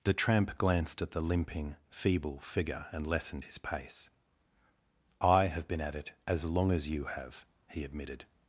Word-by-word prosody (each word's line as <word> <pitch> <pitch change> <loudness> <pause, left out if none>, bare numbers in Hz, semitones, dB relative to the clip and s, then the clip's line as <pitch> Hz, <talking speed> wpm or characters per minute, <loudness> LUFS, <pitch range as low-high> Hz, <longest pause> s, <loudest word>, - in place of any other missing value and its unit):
The 100 - +5
tramp 105 -1 +4
glanced 90 -4 +2
at - - -2
the - - -2
limping, 80 -3 -1
feeble 75 -5 0
figure - - -3
and 75 -2 -5
lessened 80 -1 -2
his - - -4
pace. - - -6 1.1
'I 95 +2 +8
have 85 -1 -5
been 85 -2 -2
at 75 0 -4
it 75 - -8
as 85 -3 +1
long 90 +3 +3
as 75 -3 +1
you 75 -2 -2
have,' - - -8 0.2
he 75 -3 -6
admitted. 70 -1 -9
80 Hz, 170 wpm, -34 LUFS, 75-90 Hz, 1.1 s, I